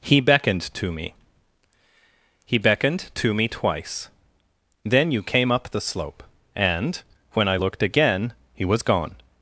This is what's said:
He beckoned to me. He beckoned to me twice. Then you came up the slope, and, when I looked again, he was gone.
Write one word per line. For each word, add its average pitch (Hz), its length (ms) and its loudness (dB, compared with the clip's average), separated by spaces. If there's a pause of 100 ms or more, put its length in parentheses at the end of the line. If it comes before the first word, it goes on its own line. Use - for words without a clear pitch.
He 143 180 4
beckoned 127 540 2
to 90 180 -6
me. 82 220 -8 (1300)
He - 140 -2
beckoned 113 560 0
to 110 220 -2
me 110 120 0
twice. - 600 -6 (760)
Then 135 280 2
you 117 100 0
came 127 300 0
up 123 180 -2
the 104 120 -4
slope, - 420 -8 (320)
and, 98 480 -2 (300)
when 107 140 2
I 95 100 2
looked 95 280 -2
again, 113 520 0 (200)
he - 100 -6
was 98 200 0
gone. 87 320 -2 (260)